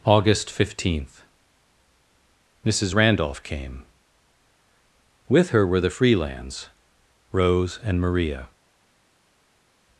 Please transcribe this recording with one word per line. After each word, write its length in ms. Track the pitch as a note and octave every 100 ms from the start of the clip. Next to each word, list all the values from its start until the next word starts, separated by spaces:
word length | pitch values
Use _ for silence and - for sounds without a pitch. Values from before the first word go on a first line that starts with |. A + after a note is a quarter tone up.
August 460 | - G#2+ G2 G2 -
fifteenth. 720 | - G2+ - F#2 D#2 C2+ - _ _ _ _ _ _ _ _ _ _ _ _ _ _
Missus 320 | A2 G#2 G2
Randolph 500 | G2 A2 G2+ D2+ C#2
came. 400 | - D2+ C2 B1+ - _ _ _ _ _ _ _ _ _ _ _ _ _ _
With 220 | C#3 F3+
her 180 | A2+ F#2+
were 140 | F#2
the 80 | F2+
Freelands, 800 | - B2+ G#2 D2 B1+ C2 - - _ _ _ _ _ _
Rose 480 | F#2+ F2+ F2+ F2+ -
and 180 | A2 F2+
Maria. 480 | F2+ F2+ D#2+ C2+ C2 _ _ _ _ _ _ _ _ _ _ _ _ _ _